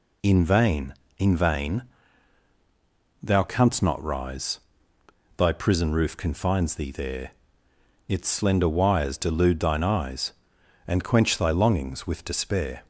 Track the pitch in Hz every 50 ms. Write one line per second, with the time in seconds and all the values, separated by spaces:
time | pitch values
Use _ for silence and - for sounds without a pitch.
0 | _ _ _ _ - 101 98 92 85 80 95 107 120 107 82 73 67 67 - _
1 | _ _ _ - 95 101 92 80 87 82 78 71 71 76 90 120 127 - _ _
2 | _ _ _ _ _ _ _ _ _ _ _ _ _ _ _ _ _ _ _ _
3 | _ _ _ _ - - 101 98 92 - - - 127 120 - - - 87 71 -
4 | 73 78 71 65 64 65 67 67 - - - - _ _ _ _ _ _ _ _
5 | _ - _ _ _ _ _ - 90 85 80 - - 110 95 82 85 78 76 80
6 | 80 78 - - - 87 76 - - 90 95 95 85 78 - - 76 69 67 -
7 | 69 65 65 64 65 - _ _ _ _ _ _ _ _ _ _ _ _ _ _
8 | _ - 98 90 - - - - 104 101 95 92 87 82 78 87 95 101 98 82
9 | 73 69 69 - - 85 80 80 90 90 87 78 87 80 76 76 82 95 107 95
10 | 71 65 65 64 - - _ _ _ _ _ _ _ _ _ _ _ - 87 92
11 | - - 123 117 110 - - - 95 82 80 87 104 117 107 78 67 65 65 -
12 | - - 80 - - - - - - _ 104 92 76 67 64 - -